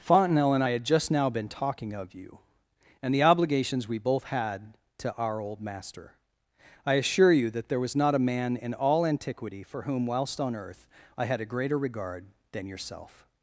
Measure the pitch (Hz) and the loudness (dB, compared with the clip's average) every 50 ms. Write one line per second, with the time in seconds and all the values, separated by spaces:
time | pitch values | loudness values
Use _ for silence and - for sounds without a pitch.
0 | - - 175 190 196 175 165 147 143 139 139 131 131 127 120 120 120 123 156 156 | 4 6 6 6 6 4 4 4 4 4 4 2 2 0 0 -2 0 2 2 2
1 | - - 160 147 139 135 117 117 107 104 - - 139 139 135 - 120 107 104 101 | 2 2 0 0 0 0 -2 -4 -6 -6 -6 -4 -4 -4 -4 -6 -8 -8 -8 -8
2 | 95 92 - 92 95 - - - _ _ _ _ _ _ _ _ _ _ _ _ | -10 -12 -14 -16 -16 -16 -20 -20 _ _ _ _ _ _ _ _ _ _ _ _
3 | - 127 135 139 143 160 175 170 170 156 143 135 127 - 139 127 117 104 117 110 | -2 0 2 6 6 6 6 6 4 2 2 0 0 0 -2 -4 -2 -2 -6 -2
4 | 104 123 131 131 - - 139 127 113 107 101 98 107 107 110 _ _ _ _ - | 0 0 0 0 -2 -4 -4 -2 -2 -4 -6 -8 -10 -16 -20 _ _ _ _ -8
5 | - 123 - - 117 110 107 110 104 104 107 101 104 104 101 95 92 - - 90 | -8 -8 -4 -2 -4 -2 -2 -4 -6 -8 -8 -8 -8 -8 -8 -10 -12 -14 -16 -16
6 | 85 - _ _ _ _ _ _ _ _ _ _ - - - _ _ 143 139 139 | -18 -20 _ _ _ _ _ _ _ _ _ _ -20 -20 -20 _ _ 0 2 2
7 | 127 - - - 185 180 170 143 117 113 110 117 110 - 139 123 127 120 - 143 | 2 0 6 6 8 8 8 6 4 2 -2 -6 -4 -2 -2 -2 -2 0 2 2
8 | 143 147 143 135 127 123 123 123 123 120 123 117 120 120 120 - 131 139 151 165 | 2 4 4 4 2 2 0 0 -2 -2 -2 -4 -4 -8 -4 0 2 2 4 4
9 | 170 160 151 143 - 151 123 - 120 104 98 98 95 - - 135 - 147 135 127 | 2 2 0 -2 -4 -8 -8 -8 -8 -10 -10 -12 -14 -12 -12 -8 -6 -4 -2 -2
10 | 123 120 120 127 139 - - - 143 127 117 107 95 90 90 - - _ _ - | -2 -2 -2 -2 -2 -4 -4 -4 -4 -4 -4 -6 -8 -12 -14 -18 -20 _ _ -20
11 | - - _ - 123 113 131 110 110 107 113 123 131 139 147 143 139 131 117 110 | -20 -16 _ -6 -2 -2 -2 -4 -4 -6 -4 -4 -2 -2 0 -2 -2 -4 -4 -6
12 | 95 92 90 90 95 98 _ _ _ _ - 110 95 98 95 92 - - 98 82 | -6 -6 -8 -10 -14 -18 _ _ _ _ -10 -8 -8 -8 -10 -10 -10 -12 -12 -14
13 | 85 - - - _ _ _ _ | -16 -18 -20 -20 _ _ _ _